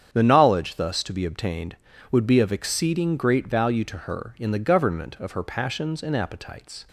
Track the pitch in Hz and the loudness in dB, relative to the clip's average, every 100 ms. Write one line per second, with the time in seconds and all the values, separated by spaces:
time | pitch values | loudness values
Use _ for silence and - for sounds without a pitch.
0 | _ 117 117 143 143 92 82 - 85 - | _ 2 6 8 8 4 -2 -6 -4 -4
1 | - 95 87 80 101 82 85 - _ - | -6 -4 -4 -4 -4 -4 -8 -12 _ -20
2 | - 127 110 127 104 98 - - 165 170 | 0 0 4 4 4 -2 -4 -2 -2 0
3 | 170 160 127 131 - 113 120 117 110 92 | -2 0 2 0 0 0 0 0 -4 -8
4 | - 87 - - 113 104 107 180 127 82 | -8 -8 -10 -6 -4 -2 2 2 2 -2
5 | - - - 92 92 - 135 - 156 156 | -8 -10 -8 -6 -6 -4 -4 -4 -6 -6
6 | 156 139 87 - - - - - - | -2 -2 -4 -8 -14 -16 -16 -18 -18